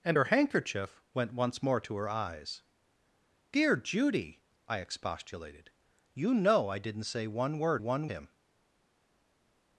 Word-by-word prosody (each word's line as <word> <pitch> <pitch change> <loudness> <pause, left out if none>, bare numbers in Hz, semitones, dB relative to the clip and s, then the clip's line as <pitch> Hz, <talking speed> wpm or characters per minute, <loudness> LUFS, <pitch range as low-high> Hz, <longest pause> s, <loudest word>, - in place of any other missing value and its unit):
And 170 -4 +3
her 150 - +6
handkerchief 190 - +2
went 125 -1 -2
once 125 +1 -1
more 130 -4 +2
to 105 0 -7
her 105 +1 -3
eyes. 90 -9 -5 0.9
"Dear 295 +1 +5
Judy!" 275 +9 0 0.2
I - - -2
expostulated, - - -8 0.4
"you 255 - +1
know 210 - +5
I 100 0 -3
didn't 110 +1 -7
say 110 0 -3
one 130 +8 -2
word 155 -7 +1
one 130 +6 -2
him." - - -9
125 Hz, 135 wpm, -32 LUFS, 110-165 Hz, 0.9 s, her